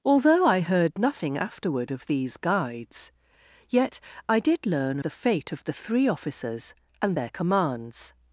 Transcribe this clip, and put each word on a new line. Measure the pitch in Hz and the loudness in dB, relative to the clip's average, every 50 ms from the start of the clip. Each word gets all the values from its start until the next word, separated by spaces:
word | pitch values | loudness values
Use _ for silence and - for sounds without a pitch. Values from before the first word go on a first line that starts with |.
| _ | _
"Although | 269 277 277 247 302 320 359 370 | 6 4 6 8 6 6 6 6
I | 269 190 185 | 4 4 2
heard | 170 170 185 180 170 165 - | 2 2 2 2 2 2 0
nothing | 196 214 277 285 - - 143 139 | 0 0 0 0 -2 -4 -4 -2
afterward | 143 180 - - - - 185 143 123 123 123 | -2 -4 -6 -8 -6 -4 -2 -2 -2 -2 -4
of | 135 127 - | -6 -8 -2
these | - 147 135 131 123 - | -2 -2 -2 0 -4 -6
guides, | - - 170 196 196 143 120 120 117 120 _ - - - - _ _ _ _ _ _ _ - - _ _ _ | -4 -2 0 0 0 0 -2 -6 -10 -12 _ -8 -8 -8 -8 _ _ _ _ _ _ _ -20 -20 _ _ _
yet | - 247 262 262 - - - - - - - | 2 2 2 0 -4 -10 -12 -18 -20 -12 -2
I | - 226 220 | 0 0 2
did | 220 311 330 - - | 4 2 2 2 0
learn | 208 175 139 135 135 135 143 | 0 0 0 0 0 -2 -2
the | 139 156 | -4 -6
fate | - - - 247 214 151 - - | -6 -2 0 0 0 0 -2 -6
of | 156 - - | -10 -8 -6
the | - | -8
three | - - - - 226 247 269 254 | -8 -8 -6 -2 0 2 2 2
officers | 170 - - 151 135 - - 117 113 117 - - - _ _ _ _ _ | 0 -2 -4 -6 -6 -4 -6 -6 -6 -6 -8 -10 -12 _ _ _ _ _
and | - 196 180 | -2 0 0
their | 151 120 117 | -2 -4 -6
commands. | - - 175 175 196 196 175 143 127 117 117 117 - - - - _ _ _ _ | -6 -4 0 2 2 2 2 0 -2 -4 -8 -10 -10 -10 -10 -10 _ _ _ _